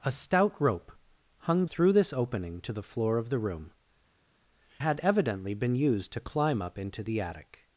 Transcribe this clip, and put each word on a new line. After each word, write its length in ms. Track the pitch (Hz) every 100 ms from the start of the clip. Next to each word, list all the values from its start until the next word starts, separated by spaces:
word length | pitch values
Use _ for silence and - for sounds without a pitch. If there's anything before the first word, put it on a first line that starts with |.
A 60 | 139
stout 500 | - - 185 202 -
rope 320 | 143 90 - - _ _ _ _
hung 260 | - 170
through 260 | 180 - 180
this 220 | 202 196
opening 480 | 131 123 104 87 87
to 120 | -
the 120 | 107
floor 340 | - - 110 113
of 120 | 117
the 80 | 127
room, 340 | 107 82 78 _ _ _ _ _ _ _ _ _ _ _
had 220 | 156 151
evidently 560 | 175 208 135 98 95
been 200 | 104 123
used 380 | 123 143 104 -
to 60 | -
climb 420 | - 151 151 120
up 160 | 90 -
into 260 | 98 -
the 160 | 107 110
attic. 460 | 90 80 73 - _